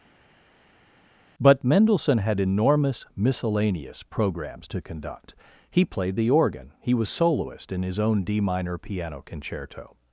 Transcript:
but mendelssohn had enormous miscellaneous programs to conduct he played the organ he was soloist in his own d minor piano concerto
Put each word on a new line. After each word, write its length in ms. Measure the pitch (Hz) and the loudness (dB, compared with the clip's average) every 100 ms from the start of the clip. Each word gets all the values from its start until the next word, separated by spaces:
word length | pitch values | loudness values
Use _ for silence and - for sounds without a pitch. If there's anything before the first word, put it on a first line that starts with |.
| _ _ _ _ _ _ _ _ _ _ _ _ _ _ | _ _ _ _ _ _ _ _ _ _ _ _ _ _
but 240 | 127 139 | 4 6
mendelssohn 540 | 123 170 220 208 - 120 | 4 4 6 4 2 2
had 240 | 104 101 | 2 0
enormous 640 | 95 98 120 147 139 127 - | 2 2 2 2 0 -2 -12
miscellaneous 840 | - 113 127 117 104 107 87 65 - | -2 0 0 -2 0 0 -2 -6 -16
programs 680 | - - 104 82 73 64 - | -10 -2 -2 -2 -8 -12 -8
to 120 | 92 | -10
conduct 540 | - 80 73 65 - - - - _ | -8 -10 -10 -12 -18 -20 -20 -20 _
he 160 | - | 0
played 320 | 185 - 92 | 0 0 -2
the 160 | 98 113 | 0 2
organ 400 | 147 127 69 67 _ | 4 2 -2 -16 _
he 160 | - | -2
was 140 | 123 107 | 0 0
soloist 640 | - 170 131 67 62 - | 0 0 2 -4 -8 -8
in 100 | 90 | -4
his 160 | 92 90 | -2 0
own 240 | 110 107 | 0 0
d 160 | 92 104 | 0 0
minor 400 | 101 92 90 87 | 0 0 -4 -6
piano 460 | - 95 82 71 | -6 -6 -6 -10
concerto 720 | - 78 - 78 69 - - _ _ | -10 -12 -8 -10 -10 -14 -18 _ _